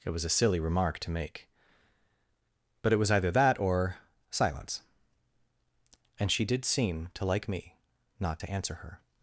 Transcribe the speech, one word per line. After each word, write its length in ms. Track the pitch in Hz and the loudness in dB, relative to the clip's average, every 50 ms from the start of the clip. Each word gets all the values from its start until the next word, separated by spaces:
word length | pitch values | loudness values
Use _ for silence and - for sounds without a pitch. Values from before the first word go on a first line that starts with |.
| - | -4
It 40 | 90 | -4
was 160 | 85 82 80 | -4 -2 -2
a 40 | 82 | 0
silly 300 | - - 120 110 92 85 | 2 2 4 4 4 2
remark 400 | 80 80 85 92 92 82 78 - | 2 2 2 2 2 0 -2 -4
to 120 | - - | -6 -4
make. 360 | 82 82 78 76 _ - - _ _ _ _ _ _ _ _ _ _ _ _ _ _ _ _ _ _ _ _ _ _ _ _ _ _ _ | -4 -4 -4 -6 _ -16 -20 _ _ _ _ _ _ _ _ _ _ _ _ _ _ _ _ _ _ _ _ _ _ _ _ _ _ _
But 120 | - 113 110 | 2 2 4
it 40 | |
was 140 | 107 107 101 | 4 4 4
either 200 | 107 101 92 90 | 4 2 2 2
that 280 | 87 123 139 131 127 - | 2 4 4 4 4 2
or 380 | 104 95 92 90 92 90 87 - - _ _ _ _ _ | 2 2 2 2 0 0 -4 -8 -14 _ _ _ _ _
silence. 520 | - - 120 90 - - 95 - - - - _ _ _ _ _ _ _ _ _ _ _ _ _ _ _ _ _ _ _ _ _ - _ _ _ _ - | -2 0 0 0 -2 -6 -8 -10 -10 -10 -12 _ _ _ _ _ _ _ _ _ _ _ _ _ _ _ _ _ _ _ _ _ -20 _ _ _ _ -4
And 120 | 104 95 | -2 -2
she 140 | - - 113 | 0 -2 0
did 200 | 101 123 131 - | 0 0 -2 0
seem 440 | - - - 123 95 82 80 82 90 _ | -2 0 0 0 0 0 -4 -6 -8 _
to 120 | - 98 | -2 0
like 220 | 92 92 107 - | 0 0 0 0
me 280 | - 98 - - - _ _ _ _ _ _ _ _ _ _ | -4 -6 -6 -6 -12 _ _ _ _ _ _ _ _ _ _
not 200 | 98 82 80 - | -2 -2 -2 -4
to 120 | - - | -6 -4
answer 240 | 98 98 90 - 90 | -4 -4 -4 -6 -8
her. 260 | - - 82 85 - _ _ _ _ | -10 -12 -16 -16 -18 _ _ _ _